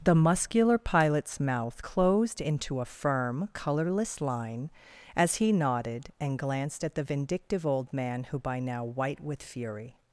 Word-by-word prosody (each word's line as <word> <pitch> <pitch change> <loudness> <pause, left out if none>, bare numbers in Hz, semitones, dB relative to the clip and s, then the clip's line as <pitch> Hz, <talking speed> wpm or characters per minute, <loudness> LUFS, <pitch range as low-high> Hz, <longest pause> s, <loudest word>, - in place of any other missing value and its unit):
The 175 +1 +7
muscular 230 +8 +5
pilot's 155 -8 +3
mouth 125 -4 -2
closed 195 +2 +2
into 145 -3 -2
a - - -4
firm, 135 +6 -1
colorless 175 +10 -1
line 120 0 -4 0.5
as 170 0 +5
he 220 -1 +4
nodded 120 - 0
and 140 -2 -2
glanced 140 +3 -3
at 155 - -4
the 155 - -1
vindictive 160 +6 -3
old 135 -2 -1
man 125 -1 -3
who 135 +3 -6
by 130 0 -3
now 125 -2 -4
white 135 +4 -3
with 150 -2 -7
fury. 115 -1 -9
140 Hz, 155 wpm, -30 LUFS, 125-165 Hz, 0.5 s, The